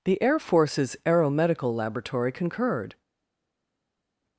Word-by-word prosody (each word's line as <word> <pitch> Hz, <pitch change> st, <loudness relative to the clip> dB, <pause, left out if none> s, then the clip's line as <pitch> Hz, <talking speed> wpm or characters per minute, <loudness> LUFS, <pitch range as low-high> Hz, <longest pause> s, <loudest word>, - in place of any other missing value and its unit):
The 190 Hz, 0 st, +1 dB
Air 275 Hz, +7 st, +3 dB
Force's 155 Hz, -, +1 dB
Aeromedical 160 Hz, -5 st, +2 dB
Laboratory 120 Hz, +3 st, -3 dB
concurred. 180 Hz, -, -4 dB
160 Hz, 80 wpm, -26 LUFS, 125-175 Hz, -, Air